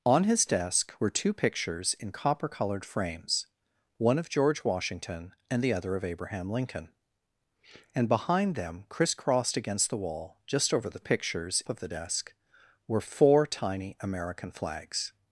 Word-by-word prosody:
On 125 +8 +7
his 225 +2 +6
desk 90 0 +2
were - - +1
two - - +2
pictures 85 +2 0
in 105 -4 -9
copper 145 +6 -1
colored 100 -7 -3
frames, 85 -5 -1 0.5
one 120 +4 +5
of 165 0 -4
George 145 +1 +2
Washington 90 -1 -4
and 125 -2 0
the 130 -1 +2
other 95 -2 -2
of 95 - -5
Abraham 90 +2 -6
Lincoln, 115 -8 -4 1.0
and 120 -2 +1
behind 180 - +2
them 85 +3 -8
crisscrossed 130 -7 +2
against 105 -5 +1
the 120 - -3
wall 80 -3 -7
just - - +3
over - - +1
the - - -15
pictures 85 +2 0
of - - -5
the - - -8
desk, - - -4 0.5
were 110 -1 0
four 145 +4 +6
tiny 95 -5 -4
American 90 -3 -6
flags. - - -4
100 Hz, 155 wpm, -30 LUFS, 90-135 Hz, 1.0 s, On